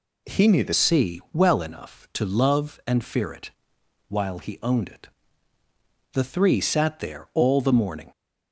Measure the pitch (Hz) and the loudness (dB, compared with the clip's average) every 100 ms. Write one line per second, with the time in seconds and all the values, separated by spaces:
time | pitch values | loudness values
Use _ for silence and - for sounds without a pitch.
0 | _ _ - - 214 170 85 85 - 170 | _ _ -6 2 4 4 2 0 2 2
1 | 95 85 _ 156 185 170 - - - - | 0 -4 _ 2 2 2 -2 -10 -18 -20
2 | - - 101 104 135 147 147 - - 123 | -14 -6 -2 2 2 0 -2 -10 -2 -2
3 | - 131 87 78 - _ _ _ _ _ | -2 -4 -4 -10 -18 _ _ _ _ _
4 | _ 104 98 90 - 98 123 127 95 - | _ -4 -4 -6 -10 -6 -2 -2 -2 -12
5 | - _ _ _ _ _ _ _ _ _ | -20 _ _ _ _ _ _ _ _ _
6 | _ 135 127 180 196 113 - 151 156 - | _ -4 -4 0 2 2 0 0 -2 -4
7 | 78 73 - 160 127 139 127 123 98 82 | -12 -12 -6 0 2 2 4 2 2 -6
8 | - _ _ _ _ | -14 _ _ _ _